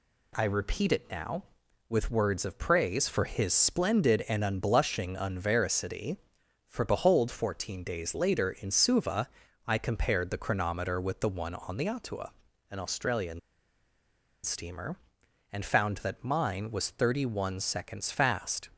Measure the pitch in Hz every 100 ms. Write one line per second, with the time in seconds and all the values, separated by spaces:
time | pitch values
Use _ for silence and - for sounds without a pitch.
0 | _ _ _ - 110 101 95 - 104 -
1 | - 87 78 165 - _ _ _ _ 110
2 | - 113 104 95 98 - - 175 101 104
3 | - - 95 - 92 - - - 185 226
4 | 143 107 - 107 101 95 95 120 147 -
5 | 90 92 95 92 101 117 92 - 90 87
6 | 110 190 _ _ _ _ _ - 113 101
7 | 185 165 120 - 110 85 - 92 87 85
8 | 82 85 190 185 95 - 98 - - 247
9 | - 92 127 - - _ - 113 - 110
10 | - 98 90 92 - 101 85 85 90 90
11 | 92 92 107 92 82 87 - 95 175 233
12 | - - - - _ _ _ 98 90 -
13 | 127 120 87 82 _ _ _ _ _ _
14 | _ _ _ _ - - 85 90 104 185
15 | _ _ _ _ _ 101 - 120 104 101
16 | 98 - 127 151 127 92 110 101 - -
17 | 120 131 131 101 95 95 - 101 - 98
18 | - - 131 98 - - -